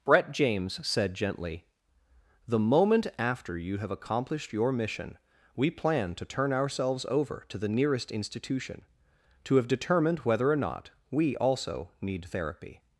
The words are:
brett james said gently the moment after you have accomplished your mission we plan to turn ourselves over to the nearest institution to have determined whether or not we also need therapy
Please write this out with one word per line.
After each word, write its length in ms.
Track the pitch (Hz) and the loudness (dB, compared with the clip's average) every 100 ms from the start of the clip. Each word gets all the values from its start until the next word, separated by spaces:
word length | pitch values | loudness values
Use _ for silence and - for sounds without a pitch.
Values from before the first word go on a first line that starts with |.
brett 280 | - 160 175 | 8 6 6
james 540 | 147 131 101 92 - | 2 2 2 -2 -6
said 280 | - - 98 | -2 0 0
gently 540 | 92 101 - 85 82 _ _ _ _ _ - _ _ - | -2 -4 -2 -6 -8 _ _ _ _ _ -20 _ _ -2
the 100 | 113 | 2
moment 480 | 110 143 202 226 214 - | 4 6 6 4 2 -4
after 380 | 117 127 - 87 | -4 -4 -6 -6
you 220 | 87 98 | -4 -4
have 120 | 101 | -4
accomplished 600 | 98 - 113 131 151 - | -8 -2 -2 -2 -6 -4
your 180 | 107 120 | 0 0
mission 480 | 127 107 - - - _ _ _ | 0 -2 -6 -10 -14 _ _ _
we 160 | - 147 | -2 -2
plan 420 | - 160 151 92 | 0 0 0 -2
to 100 | 87 | -6
turn 280 | 113 - 139 | -8 -2 0
ourselves 500 | 131 139 - 131 131 - | 0 -2 -2 -2 -2 0
over 360 | 135 139 - - | 0 0 -6 -10
to 80 | 98 | -4
the 120 | 104 | 0
nearest 420 | 113 147 127 - | 2 2 0 -2
institution 720 | 110 101 117 - 131 - - _ _ _ _ _ _ | -6 -6 -10 -6 -6 -6 -14 _ _ _ _ _ _
to 120 | - 131 | 4 4
have 120 | 120 | 4
determined 520 | 131 - 180 156 170 | -2 2 4 4 2
whether 300 | 117 113 131 | 0 2 2
or 60 | 151 | 2
not 340 | 95 60 - _ _ | 0 -4 -12 _ _
we 240 | 143 160 - | 0 0 2
also 540 | 131 131 - 65 - _ | 2 2 -4 -6 -8 _
need 240 | 98 95 87 | -4 -4 -4
therapy 560 | 98 78 - 90 - _ | -4 -4 -6 -16 -18 _